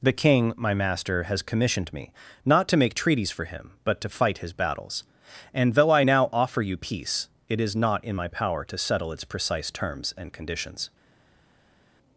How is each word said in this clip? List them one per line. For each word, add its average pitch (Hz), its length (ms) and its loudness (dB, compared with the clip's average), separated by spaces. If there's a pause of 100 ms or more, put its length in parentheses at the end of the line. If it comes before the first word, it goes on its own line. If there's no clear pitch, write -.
The 127 100 4
King, 123 440 4
my 110 160 0
master, 95 500 0
has 92 200 -2
commissioned 110 500 0
me, 71 180 -12 (320)
not 165 260 4
to 180 80 4
make 123 180 4
treaties 127 340 0
for - 160 -6
him, 65 280 -14 (100)
but 107 180 0
to 107 80 -6
fight 110 300 0
his 85 160 -10
battles; 73 500 -6 (480)
and 123 220 2
though 147 160 6
I 147 160 6
now 131 280 4
offer 120 300 0
you 95 160 -2
peace, - 520 -6 (200)
it 110 100 0
is 104 160 -2
not 110 280 2
in 104 120 -4
my 87 140 -4
power 82 380 -2
to 95 120 -8
settle 85 360 -2
its 73 100 -10
precise - 480 -4
terms 71 460 -6
and 82 160 -12
conditions. - 560 -8 (1300)